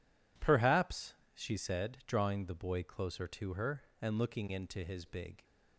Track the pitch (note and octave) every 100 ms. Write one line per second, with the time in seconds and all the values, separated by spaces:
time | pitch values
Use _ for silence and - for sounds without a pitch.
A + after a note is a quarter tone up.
0 | _ _ _ - - C3+ B2 E3 - -
1 | - - _ - - G#2 - F2+ G#2+ C3
2 | - A2+ G2+ G2+ F2+ F2 F#2 F2+ E2+ -
3 | F#2+ - F2+ - G2 F2+ A#2+ C#3+ - _
4 | A2+ G#2+ A#2 A#2 G2+ F#2+ F#2 G2 F2 F#2
5 | E2 F#2 E2+ F#2 _ _ _